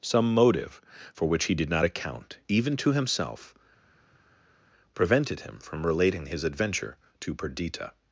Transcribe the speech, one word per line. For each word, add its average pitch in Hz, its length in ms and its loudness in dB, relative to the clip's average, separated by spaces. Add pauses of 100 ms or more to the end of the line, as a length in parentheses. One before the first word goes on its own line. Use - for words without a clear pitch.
Some 117 320 2
motive 113 480 4 (320)
for 82 140 -2
which 80 180 0
he 92 100 0
did 78 140 -2
not 80 160 2
account, - 640 -6
even 120 300 2
to 139 160 2
himself, - 600 -4 (1400)
prevented 95 460 2
him - 200 -16
from 78 240 -8
relating 85 400 2
his 73 180 -6
adventure 82 540 -4 (220)
to - 160 -6
Perdita. 80 560 -6 (200)